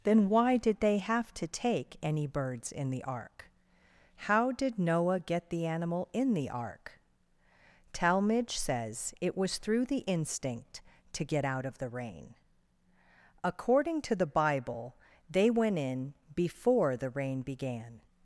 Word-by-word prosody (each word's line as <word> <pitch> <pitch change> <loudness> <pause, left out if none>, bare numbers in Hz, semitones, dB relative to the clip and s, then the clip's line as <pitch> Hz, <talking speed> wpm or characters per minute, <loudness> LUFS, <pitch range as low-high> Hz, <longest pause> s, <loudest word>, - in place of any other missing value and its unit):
Then 210 -1 +6
why 235 +3 +6
did 220 -3 +2
they 210 -1 +4
have 225 +4 -1
to 170 - -5
take 190 - -2
any 150 -1 -1
birds 130 -4 -4
in 140 -3 -4
the 130 -1 -5
ark? 125 -5 -10 0.6
How 225 +5 +3
did 260 -4 -2
Noah 170 +1 +3
get 170 0 -3
the 170 -1 -2
animal 170 +2 -2
in 250 +2 +2
the 145 - -2
ark? 120 -3 -9 0.9
Talmage 205 +7 +3
says 115 -1 -3
it 180 0 -1
was 190 -1 0
through 230 +4 +1
the 265 -1 -2
instinct 140 -8 -3 0.3
to 165 - -3
get 145 -1 0
out 130 -1 -2
of 135 - -7
the 130 - -6
rain. 120 -2 -11 1.1
According 280 - +2
to 230 - 0
the 185 - +2
bible 135 -6 0 0.3
they 190 +7 +5
went 225 -5 +3
in 130 -1 -4 0.2
before 175 - +2
the 135 0 -4
rain 135 0 -4
began. 125 -4 -8
170 Hz, 150 wpm, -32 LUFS, 130-215 Hz, 1.1 s, Then